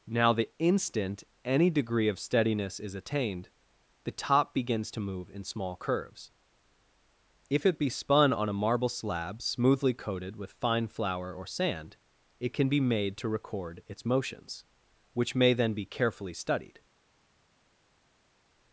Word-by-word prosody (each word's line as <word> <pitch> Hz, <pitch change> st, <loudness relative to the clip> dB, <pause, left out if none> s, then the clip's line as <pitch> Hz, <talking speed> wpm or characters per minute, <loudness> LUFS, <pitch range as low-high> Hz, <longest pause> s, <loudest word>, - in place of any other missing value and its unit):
Now, 115 Hz, +1 st, +5 dB
the 115 Hz, -1 st, 0 dB
instant 120 Hz, -, +1 dB, 0.2 s
any 135 Hz, +8 st, +5 dB
degree 115 Hz, -9 st, +1 dB
of 105 Hz, -3 st, 0 dB
steadiness 110 Hz, -5 st, +1 dB
is 100 Hz, -2 st, -8 dB
attained, 100 Hz, -3 st, -3 dB, 0.5 s
the -, -, -4 dB
top 145 Hz, +1 st, +3 dB
begins 120 Hz, -4 st, -1 dB
to -, -, -7 dB
move 95 Hz, -3 st, -6 dB
in 100 Hz, 0 st, -11 dB
small 95 Hz, -3 st, -5 dB
curves. -, -, -4 dB, 1.2 s
If 145 Hz, +1 st, +1 dB
it 180 Hz, -6 st, +4 dB
be 145 Hz, -, +2 dB
spun 140 Hz, +2 st, +5 dB
on 105 Hz, 0 st, -1 dB
a -, -, -2 dB
marble 115 Hz, +5 st, +1 dB
slab 105 Hz, -3 st, -5 dB
smoothly 130 Hz, +1 st, +3 dB
coated 95 Hz, -4 st, -7 dB
with 100 Hz, -2 st, -10 dB
fine 115 Hz, -1 st, 0 dB
flour 95 Hz, -4 st, -4 dB
or 95 Hz, +1 st, -10 dB
sand, -, -, -3 dB, 0.4 s
it 125 Hz, 0 st, -3 dB
can 140 Hz, -2 st, +2 dB
be 145 Hz, +1 st, +4 dB
made 110 Hz, -7 st, +1 dB
to 110 Hz, -, -4 dB
record 100 Hz, -6 st, -6 dB
its 100 Hz, +2 st, -13 dB
motions, 130 Hz, +2 st, -2 dB, 0.5 s
which 120 Hz, +1 st, -1 dB
may 125 Hz, -1 st, +7 dB
then 120 Hz, -2 st, +2 dB
be 105 Hz, -1 st, -5 dB
carefully 100 Hz, -7 st, -2 dB
studied. -, -, -4 dB
115 Hz, 145 wpm, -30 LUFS, 100-125 Hz, 1.2 s, may